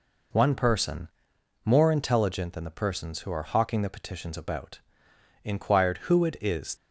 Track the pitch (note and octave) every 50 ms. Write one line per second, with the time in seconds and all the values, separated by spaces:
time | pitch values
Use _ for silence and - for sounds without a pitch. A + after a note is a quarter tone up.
0 | _ _ _ _ _ _ - G#2+ B2 C#3+ C#3 - - A#2+ A2+ G2+ - - D2 D#2+
1 | D#2+ - _ _ _ _ _ _ _ _ _ _ _ G#2+ A#2 D3 D#3+ D#3+ D#3 D3+
2 | - - B2 A2+ G#2+ F#2+ E2+ - F2+ E2+ - F2 E2 E2 - - A2 G2+ F2+ -
3 | - E2 E2 - - G2+ F2 D#2 E2 - - A2+ A2+ - - G#2+ G2+ F#2+ - -
4 | - - F#2+ - - E2+ E2 E2 D#2 - E2 C#2 - - - - _ _ _ _
5 | _ _ _ _ _ _ _ _ _ A2 G#2 F#2+ - - G#2 F#2+ F#2 F#2 F2+ -
6 | - - F3 F3 E3+ E3 D3 - - G#2 F2 D2+ - - - _ _ _